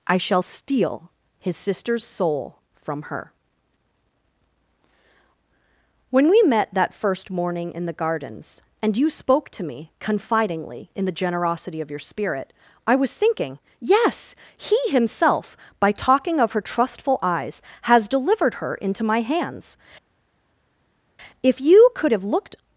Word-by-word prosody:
I 180 - +4
shall 185 0 +2
steal 185 -3 -2 0.3
his 180 -3 -4
sister's 225 +5 -2
soul 160 -7 -3 0.2
from 150 0 -8
her. - - -9 2.8
When 270 +5 +5
we 445 +5 +8
met 230 - +3
that 185 -2 +1
first 190 -2 -3
morning 175 -1 -4
in 170 +1 -6
the 170 - -5
gardens, 155 -8 -6 0.2
and 215 0 0
you 300 +4 +3
spoke 275 0 0
to 185 - -9
me 155 0 -10
confidingly 210 -6 -2
in 195 - -2
the 185 - -2
generosity 175 -1 -3
of 150 -2 -7
your 145 0 -8
spirit, 190 -6 -5 0.4
I 245 - +6
was 270 -1 0
thinking, 415 - -1 0.2
'Yes, 405 - +2 0.2
he 430 - +1
himself 255 - +1 0.2
by 200 0 +4
talking 275 - +2
of 230 -2 +2
her 215 - -1
trustful 260 +4 -1
eyes 175 -2 -2 0.2
has 240 -3 +5
delivered 270 - +1
her - - -5
into 195 +3 -3
my 220 +1 +2
hands! 300 +9 -3 1.7
If 260 0 +3
you 395 - +10
could 310 - 0
have 200 -4 +1
looked 355 - -3
210 Hz, 135 wpm, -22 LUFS, 175-265 Hz, 2.8 s, you